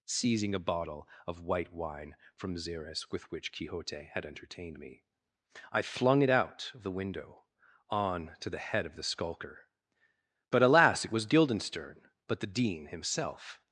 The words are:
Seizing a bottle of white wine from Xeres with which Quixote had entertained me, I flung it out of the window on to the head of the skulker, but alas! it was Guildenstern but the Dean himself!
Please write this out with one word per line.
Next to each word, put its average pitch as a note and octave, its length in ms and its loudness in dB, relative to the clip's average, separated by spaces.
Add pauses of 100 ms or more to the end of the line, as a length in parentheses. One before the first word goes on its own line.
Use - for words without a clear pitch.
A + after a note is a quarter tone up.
Seizing G#2+ 480 2
a F#2+ 60 0
bottle E2+ 480 -4 (180)
of E2+ 160 -8
white F2 300 -2
wine D#2 440 -8 (200)
from F#2 220 -6
Xeres E2 540 -8
with - 200 -8
which D#2 200 -8
Quixote D#2+ 640 -10
had E2 120 -6
entertained D#2 540 -14
me, C2 260 -18 (680)
I A2 100 0
flung C3+ 400 4
it C3 80 6
out A#2 440 2
of A2+ 100 -20
the G2 80 -2
window F2+ 520 -6 (460)
on F2+ 500 -2
to G2+ 100 -6
the E2+ 80 -6
head F#2+ 280 -2
of D2 100 -12
the D2+ 80 -12
skulker, - 640 -8 (840)
but B2 140 6
alas! C#3 420 8
it F#2+ 60 -8
was A2 140 0
Guildenstern G#2+ 760 2 (260)
but A#2 120 -2
the A2 80 -4
Dean F#2+ 400 -2
himself! - 760 -8 (120)